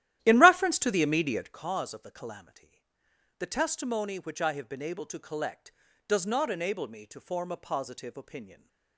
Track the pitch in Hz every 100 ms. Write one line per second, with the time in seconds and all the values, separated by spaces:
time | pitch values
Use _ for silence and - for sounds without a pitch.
0 | _ _ - 233 349 359 370 - - 180
1 | 151 156 151 104 90 - 160 185 127 107
2 | 104 - 120 104 87 - _ _ _ _
3 | _ _ _ _ 175 240 320 - 262 226
4 | 208 190 160 151 160 143 117 131 151 175
5 | - - - 151 143 - - _ _ _
6 | - 208 180 247 294 175 175 208 127 110
7 | 104 135 - 180 180 170 - 151 127 123
8 | 123 127 - 143 98 82 _ _ _